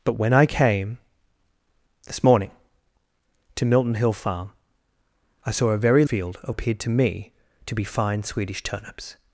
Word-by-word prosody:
But 120 - 0
when 115 +1 0
I 140 +3 +8
came, 115 -6 +1 1.1
this - - -9
morning, 120 -7 +5 1.0
to - - -2
Milton 120 -1 +2
Hill 115 0 +1
farm, 95 -2 -7 0.9
I - - -3
saw 115 +2 +1
a 105 - +1
very 120 +7 +5
field 100 -10 -2
of 120 -4 -7
appeared 115 -2 -4
to 115 - -5
me 115 -3 -1 0.3
to - - -7
be 105 - -2
fine 105 0 -3
Swedish 100 -2 -6
turnips. - - -10
110 Hz, 155 wpm, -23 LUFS, 105-120 Hz, 1.1 s, I